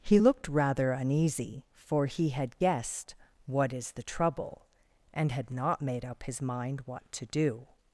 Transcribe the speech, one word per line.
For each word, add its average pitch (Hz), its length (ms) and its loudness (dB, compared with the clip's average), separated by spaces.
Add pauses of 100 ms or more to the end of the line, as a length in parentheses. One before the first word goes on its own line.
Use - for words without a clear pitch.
He 208 180 8
looked 240 300 6
rather 139 440 2
uneasy, 131 840 0
for 147 320 0
he 160 220 0
had 131 300 -4
guessed - 580 -2 (320)
what 135 260 0
is 123 200 -8
the 120 100 -10
trouble, - 640 -2 (460)
and 156 180 0
had 127 200 -6
not 127 300 -2
made 127 240 -4
up 123 200 -12
his 127 160 -6
mind 127 440 -4
what 127 180 -10 (100)
to - 120 -10
do. 135 420 0 (280)